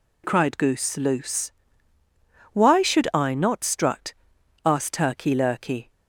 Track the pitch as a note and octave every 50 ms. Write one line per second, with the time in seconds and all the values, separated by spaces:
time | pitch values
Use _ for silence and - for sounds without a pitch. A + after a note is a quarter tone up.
0 | _ _ _ _ - - - F#3 D#3+ C#3+ - - D3+ C3+ B2+ - - - - D3+
1 | C3+ C#3 C3+ A#2+ - - - - - - _ _ _ _ _ _ _ _ _ _
2 | _ _ _ _ _ _ _ - - - _ G#3 G#3+ B3+ D#4+ F#4+ F#4 - - D#4+
3 | - - - D3+ C#3+ C3+ C3 C3+ E3+ A3+ A#3+ - - - - - E3+ C3 - -
4 | _ - - _ _ _ _ _ _ _ _ _ _ D#3+ D3+ C#3+ - - - -
5 | E3 C3+ B2 - - D3+ C3+ B2+ C3 B2 A#2+ - - - C3 A#2+ A2+ _ _ _
6 | _